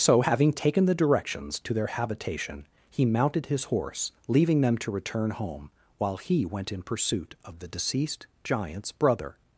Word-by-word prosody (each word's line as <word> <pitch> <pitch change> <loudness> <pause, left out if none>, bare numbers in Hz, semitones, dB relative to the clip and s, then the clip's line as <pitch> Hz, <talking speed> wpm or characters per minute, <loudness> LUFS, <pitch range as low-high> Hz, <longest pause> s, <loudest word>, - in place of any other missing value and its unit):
So, 120 - +8
having 145 +4 +4
taken 150 +6 +3
the 185 0 +4
directions 135 - +1
to 120 - -4
their 110 -2 0
habitation, 105 -10 -5 0.2
he 135 - +2
mounted 140 +7 +2
his 140 -3 -1
horse, - - -2 0.2
leaving 150 +4 +5
them 120 -3 +4
to 115 0 -5
return 110 +2 -2
home, 75 -10 -8 0.3
while 100 -2 -1
he 170 - 0
went 100 +1 -6
in 95 -3 -7
pursuit - - -2
of 85 - -16
the 90 - -12
deceased 130 - -2 0.2
giant's - - -4
brother. - - +1
115 Hz, 170 wpm, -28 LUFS, 100-145 Hz, 0.3 s, So